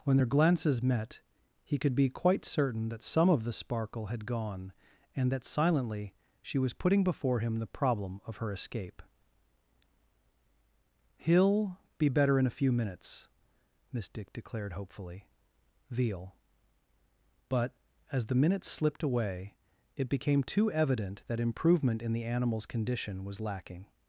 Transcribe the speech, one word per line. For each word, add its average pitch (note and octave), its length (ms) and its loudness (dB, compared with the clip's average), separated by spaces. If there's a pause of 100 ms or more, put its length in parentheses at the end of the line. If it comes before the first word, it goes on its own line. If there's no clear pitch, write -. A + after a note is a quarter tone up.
When C3+ 140 4
their C3+ 100 4
glances D3 560 4
met, A#2+ 380 0 (440)
he D3 140 -2
could C3 160 0
be C3+ 160 4
quite F#3 360 0
certain A2+ 440 -2
that A2+ 140 -8
some E3+ 260 4
of B2 140 4
the A#2 100 -4
sparkle A2+ 540 -6
had G#2+ 180 -6
gone G#2 460 -6 (440)
and B2+ 160 2
that C3 120 -4
silently B2 720 0 (280)
she - 160 -4
was C3 160 0
putting F#3+ 300 2
before C3 360 0
him A2+ 180 -2
the A2+ 80 -4
problem G2+ 600 -2
of A2+ 120 -10
her A2 140 -4
escape. G2 500 -8 (2250)
"He'll F#3+ 600 4 (200)
be D3 120 4
better C#3 300 4
in C3 60 4
a B2 40 2
few C3 220 0
minutes," A2+ 560 -4 (640)
Miss A#2 160 -6
Dick - 240 -10
declared G#2 420 -8
hopefully; F#2 540 -10 (640)
veal G#2 460 -2 (1120)
but B2+ 240 0 (380)
as B2 140 -2
the B2 100 -2
minutes E3+ 340 2
slipped - 340 -2
away, G#2 520 -2 (400)
it C3 120 -2
became C#3+ 360 2
too G#3+ 280 0
evident B2 560 0
that A#2 120 -2
improvement A#2 640 2
in A2+ 120 -2
the A#2 100 -2
animal's A#2 420 -2
condition G#2+ 600 -4
was G2 140 -8
lacking. F#2+ 460 -8 (220)